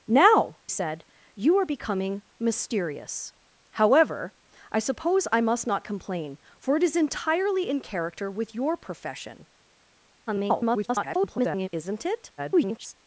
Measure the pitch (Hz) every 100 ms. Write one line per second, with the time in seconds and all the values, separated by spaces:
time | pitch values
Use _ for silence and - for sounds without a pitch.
0 | - 240 381 415 110 - - - 165 165
1 | - _ _ - 233 381 330 285 - 190
2 | 190 196 _ _ 233 220 - 220 170 135
3 | 110 - - _ _ _ _ - 214 285
4 | 262 120 165 _ _ - - 220 240 240
5 | 330 381 - 226 226 240 240 202 - 202
6 | - 180 151 139 - _ - 294 339 330
7 | 302 - - 339 392 381 349 277 - 190
8 | 165 - 196 196 226 220 277 330 - 170
9 | 143 131 - - - _ _ _ _ _
10 | _ _ - 202 202 202 233 233 208 240
11 | - 359 392 - 240 190 185 165 165 208
12 | 339 453 - - 147 359 196 220 - -